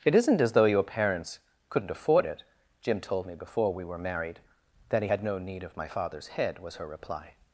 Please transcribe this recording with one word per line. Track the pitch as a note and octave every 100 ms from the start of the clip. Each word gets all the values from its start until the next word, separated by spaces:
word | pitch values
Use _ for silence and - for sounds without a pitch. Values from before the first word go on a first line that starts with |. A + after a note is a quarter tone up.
It | D#3
isn't | F#3 A#3+ G#3
as | A#2+
though | A#2
your | A2 G2+
parents | G2 - G#2 F2+ E2+ - _ _ _
couldn't | C#3 G2
afford | - - D#3+
it"' | - - _ _ _ _
Jim | - G2+
told | - F#2+ F2+
me |
before | E2 - - G#2
we | F2+
were | F2 F2
married | F2+ F2 E2 E2+ _ _ _ _ _
that | A2+
he | G2+
had | G2+
no | G#2 F#2+
need | F#2 F#2+
of | F2 -
my | D#2
father's | G#2 F2 D2+ -
head," | - A2+ D#2
was | F2
her | - D#2
reply. | D2+ - D#2 D#2+ _ _